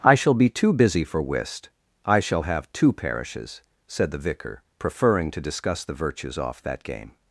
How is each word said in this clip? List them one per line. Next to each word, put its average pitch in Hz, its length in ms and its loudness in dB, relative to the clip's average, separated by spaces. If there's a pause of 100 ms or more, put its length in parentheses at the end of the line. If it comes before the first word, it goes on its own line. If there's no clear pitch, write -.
"I 139 120 8
shall 139 180 2
be 120 160 4
too 214 240 2
busy 107 300 4
for 78 180 -4
whist; 67 480 -6 (360)
I 104 140 4
shall 90 240 0
have 80 300 -6
two - 180 4
parishes," - 680 -8 (240)
said 80 260 -2
the 73 60 -8
Vicar, 69 460 -8 (140)
preferring 87 540 0
to - 100 -10
discuss 76 440 -6
the 76 100 -8
virtues 71 440 -6
off 62 240 -8
that 65 200 -8
game. 53 340 -14 (140)